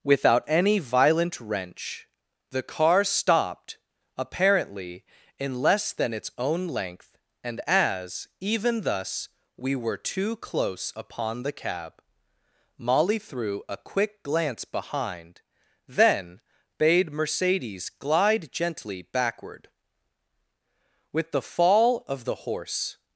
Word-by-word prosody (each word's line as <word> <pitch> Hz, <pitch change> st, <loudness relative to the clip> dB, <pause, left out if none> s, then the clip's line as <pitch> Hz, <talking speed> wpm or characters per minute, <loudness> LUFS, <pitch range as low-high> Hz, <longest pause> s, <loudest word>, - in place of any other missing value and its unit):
Without 140 Hz, -4 st, +5 dB
any 185 Hz, +7 st, +4 dB
violent 160 Hz, +5 st, +3 dB
wrench, 100 Hz, -6 st, -6 dB, 0.4 s
the 130 Hz, 0 st, -3 dB
car 170 Hz, +5 st, +4 dB
stopped 200 Hz, -, +2 dB, 0.4 s
apparently 100 Hz, -, 0 dB, 0.3 s
in 135 Hz, -2 st, -4 dB
less 200 Hz, +8 st, +3 dB
than 120 Hz, -, -1 dB
its 110 Hz, -1 st, -6 dB
own 160 Hz, +8 st, 0 dB
length, 90 Hz, -, -7 dB, 0.2 s
and 120 Hz, -1 st, -5 dB
as, 95 Hz, -, +1 dB
even 225 Hz, +4 st, 0 dB
thus, 95 Hz, -, -3 dB, 0.3 s
we 135 Hz, +2 st, -1 dB
were 115 Hz, -3 st, -3 dB
too 205 Hz, +4 st, -2 dB
close 95 Hz, -, -3 dB
upon 110 Hz, +1 st, -6 dB
the 140 Hz, -, -2 dB
cab, -, -, -7 dB, 0.8 s
Molly 155 Hz, -, +2 dB
threw 120 Hz, -, -5 dB
a -, -, -5 dB
quick 205 Hz, -, -3 dB
glance 150 Hz, -4 st, -1 dB
behind, 90 Hz, -, -6 dB, 0.4 s
then 90 Hz, +2 st, +3 dB, 0.4 s
bade 165 Hz, +2 st, +5 dB
Mercedes 155 Hz, -, -1 dB
glide 165 Hz, -, +2 dB
gently 150 Hz, -, -4 dB
backward. 115 Hz, +7 st, -4 dB, 1.4 s
With 165 Hz, +1 st, -2 dB
the -, -, +1 dB
fall 220 Hz, +7 st, +4 dB
of 135 Hz, -3 st, -5 dB
the -, -, -4 dB
horse. -, -, -3 dB
145 Hz, 110 wpm, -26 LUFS, 110-185 Hz, 1.4 s, Without